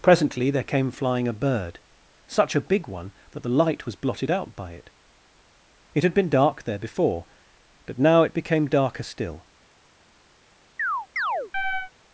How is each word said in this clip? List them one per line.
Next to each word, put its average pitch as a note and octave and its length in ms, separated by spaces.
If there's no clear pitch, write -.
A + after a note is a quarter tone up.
Presently C#3 500
there C#3 120
came C3+ 280
flying B2 360
a A#2 60
bird G#2+ 460
such - 240
a C#3+ 60
big F#3+ 260
one, F#2 240
that A#2 120
the B2 60
light D3+ 380
was A2 100
blotted C3 340
out F3+ 260
by F2 180
it. - 180
It D3+ 80
had F3+ 100
been F#3+ 160
dark C#3+ 340
there G#2 140
before, G#2 480
but A2+ 100
now D#3+ 240
it D3+ 120
became D#3+ 340
darker C3+ 340
still. E2+ 440